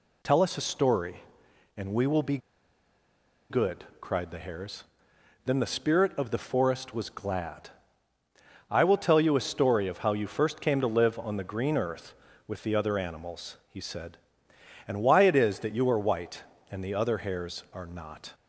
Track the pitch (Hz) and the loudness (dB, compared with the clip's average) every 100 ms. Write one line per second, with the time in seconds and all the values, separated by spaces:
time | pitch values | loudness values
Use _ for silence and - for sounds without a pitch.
0 | _ _ - 147 180 - - - 135 107 | _ _ 2 4 4 0 -8 0 2 2
1 | 87 - - _ _ _ _ - 98 107 | -2 -10 -20 _ _ _ _ -10 -4 0
2 | 135 156 143 139 _ _ _ _ _ _ | 2 0 0 -6 _ _ _ _ _ _
3 | _ _ _ _ _ 127 101 87 - _ | _ _ _ _ _ 0 0 -2 -16 _
4 | - 92 87 87 90 82 101 - - _ | -4 -4 -4 -10 -10 -10 -10 -14 -18 _
5 | _ _ _ _ - 131 117 - 151 165 | _ _ _ _ -2 0 0 -2 0 2
6 | 190 - 123 113 - 127 131 127 - 117 | 2 -2 -4 -4 -2 2 2 0 -6 -6
7 | 101 - 101 92 82 76 - - _ _ | -8 -8 -4 -4 -6 -12 -20 -20 _ _
8 | _ _ _ _ _ - _ 113 151 196 | _ _ _ _ _ -20 _ 2 4 4
9 | - 160 160 139 - - 131 113 95 87 | 4 4 6 2 0 2 4 4 2 0
10 | 110 104 101 - 156 - - 139 123 113 | -2 0 -4 0 -2 0 0 0 2 4
11 | 117 110 117 104 92 107 139 147 87 80 | 2 0 -6 -6 -4 -2 0 0 -2 -6
12 | - - - - - 107 110 107 104 101 | -14 -20 -20 -20 -10 -6 0 0 2 0
13 | 87 80 85 85 - - _ 101 - 85 | -2 -8 -12 -12 -16 -18 _ -14 -10 -10
14 | 82 - _ _ _ _ - - - 101 | -12 -16 _ _ _ _ -20 -20 -8 0
15 | 117 170 196 143 110 98 110 107 127 113 | 4 6 6 6 2 0 -4 0 0 2
16 | 101 87 90 - - _ _ 95 95 101 | 0 -2 -4 -14 -20 _ _ -8 -4 -2
17 | 113 107 101 90 87 - - 90 87 87 | -2 -2 -4 -6 -6 -12 -14 -14 -12 -12
18 | 78 76 - - | -14 -16 -18 -20